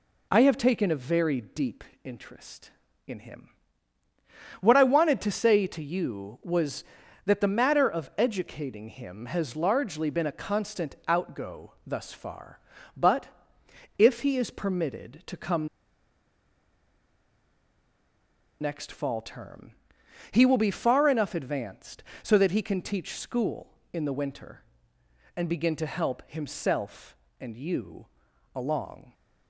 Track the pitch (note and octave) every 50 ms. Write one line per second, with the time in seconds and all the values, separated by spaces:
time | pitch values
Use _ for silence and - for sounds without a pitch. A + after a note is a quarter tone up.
0 | _ _ _ _ _ _ F3+ G#3+ C4 C#4 C4 C#4 - B3 A#3+ - G#3+ F3+ D#3+ C#3
1 | B2 C3 E3+ E3+ E3 D#3+ C#3+ B2+ A2+ G#2 _ - C#3 A#2+ - _ - - _ _
2 | _ C3 B2 - - - - - - - - - - - _ _ _ _ _ _
3 | _ - B2 G#2+ - A#2+ - - - - _ _ _ _ _ _ _ _ _ _
4 | _ _ _ _ _ _ - - - - - - - G3+ B3 C4+ C#4 B3 C4 D4
5 | E4+ E4 C4+ F#3 - G#3 F#3+ - - A#3 G#3+ G#3 G3 F3 - E3 D#3 C#3 E3 F#3+
6 | F3+ C3+ G#2+ G2 G2 G2 A#2+ - - F3+ E3+ F3 D#3+ C#3+ C3 - - - - -
7 | - - - - _ G3 G3+ G3+ G#3 G3 G3 A3+ B3 C#4 D4+ D4 C#4 A3+ - E3
8 | D3 - _ - A#3 B3 G3+ G3 - - - D3 D3+ C3 A2 G#2 G#2+ A2 - -
9 | B2 F#2 F#2 G#2 A#2+ A#2 C#3 F3+ D#3+ B2 A#2+ D#3 D#3+ F#3 A3+ C4+ C#4+ G3 D3+ D3+
10 | D#3+ D3+ C3 E3+ D#3+ D3+ - - - - G3+ G#3+ G#3 - - - E3 C#3+ - -
11 | _ - E3+ F3 - - C#3+ - A#2+ F#2 F2 D#2 E2 - _ _ _ C3+ C3+ A2
12 | - - - - - A#2+ A#2+ - - - - - _ _ - - - - _ C3+
13 | C#3+ F3+ A#3 C4+ - - - _ _ _ _ _ _ _ - - - _ _ -
14 | G#3 C4 B3+ - - C#4+ C4+ B3+ A#3+ - - - - G3 F#3 F3+ E3+ C3+ G#2 G2+
15 | - A2+ C3+ D3+ - - - - - - F3+ D#3 D#3 D#3 _ _ _ _ _ _
16 | _ _ _ _ _ _ _ _ _ _ _ _ _ _ _ _ _ _ _ _
17 | _ _ _ _ _ _ _ _ _ _ _ _ _ _ _ _ _ _ _ _
18 | _ _ _ _ _ _ _ _ _ _ _ _ D3 D3 C#3+ - - - - -
19 | D3+ C3+ A#2+ A2+ A2 - - C3 G#2 - - - - A2 - _ _ _ _ _
20 | _ _ - - - - - A3 B3+ B3+ C4 G#3+ A3 G3+ F#3 - - A#3 B3 C#4
21 | D4+ D4 C4+ A#3 G#3 - - E3+ C3+ B2 D3 C#3 A#2 G2 F#2 _ - - - -
22 | - - - - - - A3 G3 G3 F3+ E3+ A3 - - G3+ F#3 F3+ - G#3 F#3+
23 | D3+ - - - - - - A#3+ A3+ D#3+ A2+ - - _ _ _ _ _ - E3+
24 | D3+ C#3+ C3+ C3+ C#3+ C#3 C#3 - - - - - _ _ _ _ _ _ _ _
25 | _ _ _ _ _ - _ - F3 D#3 E3+ D3+ D#3 E3 D#3+ - D#3+ C#3 - F3+
26 | F3 C#3 B2+ - - - - D#3+ D3+ - - - - G3 D#3+ B2 G#2 - - -
27 | - - - _ _ _ _ _ C#3 A#2+ A2 A2+ C#3 E3+ F#3 C3+ G2 F2 E2+ F#2+
28 | G#2+ _ _ _ _ _ _ _ _ _ _ C3 B2 C#3 D#3 C3+ G2 - - -
29 | - B2 _ _ _ _ _ _ _